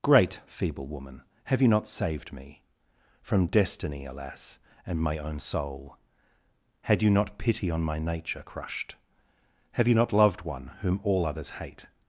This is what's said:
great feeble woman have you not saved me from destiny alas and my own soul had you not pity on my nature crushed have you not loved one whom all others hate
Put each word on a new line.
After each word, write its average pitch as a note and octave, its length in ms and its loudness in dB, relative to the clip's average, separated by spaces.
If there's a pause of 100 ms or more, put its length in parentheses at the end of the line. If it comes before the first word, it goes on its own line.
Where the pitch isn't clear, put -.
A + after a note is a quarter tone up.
great A#2+ 440 4
feeble C#2+ 400 -4
woman C2+ 340 -10 (220)
have B2+ 180 0
you C3 60 6
not G#2+ 200 4
saved D#2+ 460 -2
me C2+ 300 -14 (580)
from F#2+ 240 4
destiny E2 580 0
alas C2+ 540 -10 (260)
and F2 160 -4
my D#2 200 0
own D2+ 200 -6
soul C#2 600 -6 (880)
had G#2 180 2
you G#2+ 80 4
not G2+ 260 2
pity G#2+ 340 -2
on E2 120 -2
my D#2 180 -2
nature E2 420 -6
crushed - 540 -12 (760)
have A#2 160 0
you A#2+ 60 4
not A2+ 200 4
loved G#2 320 4
one C2+ 340 -8
whom F#2 240 0
all F#2+ 220 2
others D2+ 240 -4
hate - 380 -12 (220)